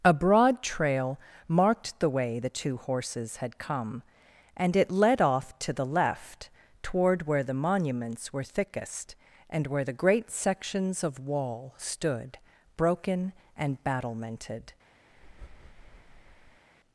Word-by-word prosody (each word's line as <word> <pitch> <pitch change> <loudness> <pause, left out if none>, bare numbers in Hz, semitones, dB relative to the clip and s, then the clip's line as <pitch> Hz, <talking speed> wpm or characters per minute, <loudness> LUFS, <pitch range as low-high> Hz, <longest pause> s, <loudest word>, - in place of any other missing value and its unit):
A 180 - +10
broad 225 - +6
trail 135 - 0 0.3
marked 190 +7 +3
the 165 - +4
way 125 -3 -1
the 130 +1 -4
two 135 -4 -3
horses 120 -3 -4
had 125 -2 -8
come, 125 -4 -5 0.5
and 180 +1 +1
it 190 -2 +5
led 215 +7 +5
off 130 0 +2
to - - -2
the 135 -2 -2
left, 175 +6 -1 0.3
toward 185 -3 +2
where 145 -2 +2
the 135 - -4
monuments 130 -8 -1
were 135 -1 -3
thickest, 200 +7 -5 0.3
and 155 -3 -2
where 140 -1 -1
the 135 - -4
great 195 - +3
sections 190 -2 -1
of 135 -5 -5
wall 130 -3 -4
stood, 135 - -4 0.4
broken 180 +3 +1 0.3
and 140 -3 -3
battlemented. 115 -4 -5
145 Hz, 125 wpm, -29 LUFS, 130-185 Hz, 0.5 s, A